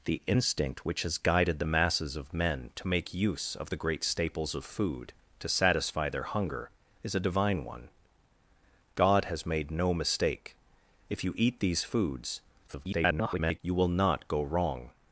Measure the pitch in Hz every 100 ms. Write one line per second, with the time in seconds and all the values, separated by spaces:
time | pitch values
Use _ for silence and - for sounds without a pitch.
0 | - 82 - 104 - - 71 65 - 82
1 | 87 - - 87 85 76 80 80 85 -
2 | 76 73 69 82 85 69 60 - 95 87
3 | - 87 104 82 - - 80 82 82 76
4 | - - 85 - 76 73 - - 98 64
5 | 62 - _ _ - - 92 80 - 82
6 | 71 65 - 107 90 65 58 _ _ _
7 | 110 95 92 92 101 92 58 58 - _
8 | _ _ _ _ _ _ _ _ _ -
9 | 95 101 - 82 82 80 73 80 90 87
10 | 76 - 85 65 - - _ _ _ _
11 | _ 104 92 - 120 - 95 85 - 120
12 | 85 65 - - _ _ _ 71 92 87
13 | 87 78 110 92 80 80 87 90 90 87
14 | 98 76 - 76 69 85 85 62 64 _
15 | _